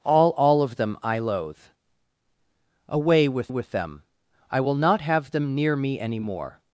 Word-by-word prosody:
All, 155 +3 +6
all 145 -2 +4
of 130 -4 -2
them 110 -4 -3
I 115 0 -1
loathe; 80 -9 -5 1.3
away 150 0 +4
with 130 -2 -4
with 125 -2 -7
them, 75 -3 -6 0.5
I 130 - 0
will 140 +2 0
not 170 +9 +3
have 160 -3 -1
them 145 -3 -2
near 150 +1 +1
me 135 -1 -3
any 115 0 -5
more. 100 -5 -8
135 Hz, 170 wpm, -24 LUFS, 115-150 Hz, 1.3 s, All